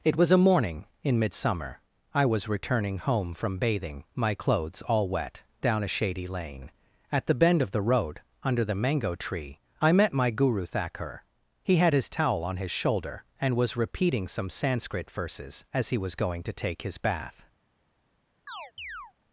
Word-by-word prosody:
"It 155 -1 +3
was 175 +1 +5
a 185 - +10
morning 135 - +4 0.2
in 130 -5 +2
midsummer. 85 - -1 0.3
I 140 0 +3
was 110 -3 +1
returning 105 -1 -1
home 95 -6 -1
from 95 +2 -4
bathing, 85 - -2
my 110 -4 +1
clothes 85 -3 -1
all 110 -5 +1
wet, 95 - -5 0.2
down 110 -1 +1
a 100 - -3
shady 95 -4 -1
lane. 85 -8 -9 0.4
At - - 0
the - - +4
bend 165 +4 +5
of 100 - -2
the 105 - +1
road, 110 -8 +1 0.2
under 125 -3 +1
the 105 -2 -2
mango 125 - 0
tree, 75 -7 -6 0.2
I 155 +1 +6
met 205 +4 +6
my 125 -3 +2
Guru 115 -5 +1
Thakur. 85 - -6 0.4
He 185 - +3
had 170 -1 +5
his 140 -3 +3
towel 85 - 0
on 95 +1 -3
his 95 -1 -4
shoulder - - -1 0.2
and 130 -3 +1
was 120 -1 +1
repeating 120 - 0
some 95 +2 -3
Sanskrit 130 +1 -1
verses - - -4
as - - 0
he - - 0
was 95 -2 -3
going 85 -1 -3
to - - -6
take - - -4
his - - -4
bath. - - -4
110 Hz, 175 wpm, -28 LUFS, 90-130 Hz, 0.4 s, a